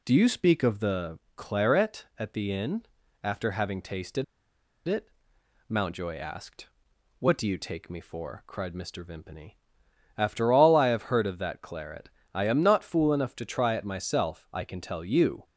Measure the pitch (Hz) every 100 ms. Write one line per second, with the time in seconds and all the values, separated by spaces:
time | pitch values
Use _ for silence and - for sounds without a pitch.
0 | - 135 240 - 180 160 123 104 104 92
1 | 85 80 _ - - 101 107 156 214 -
2 | - - 107 110 101 98 113 220 - _
3 | _ _ 104 101 113 98 101 95 - 95
4 | 90 - - _ _ _ _ _ 160 214
5 | _ _ _ _ _ _ _ 107 95 87
6 | 87 76 73 - - - - _ _ _
7 | _ _ 127 - 107 92 - 82 - 85
8 | - 82 78 - - - 92 87 87 -
9 | 85 82 80 78 80 _ _ _ _ _
10 | _ - 107 - 117 131 160 160 127 117
11 | - 120 101 90 90 - - 82 78 78
12 | - _ _ 95 104 131 185 208 - 165
13 | 151 147 131 - 117 - 120 113 101 95
14 | - 143 85 - _ - 87 92 - 87
15 | 87 143 139 60 -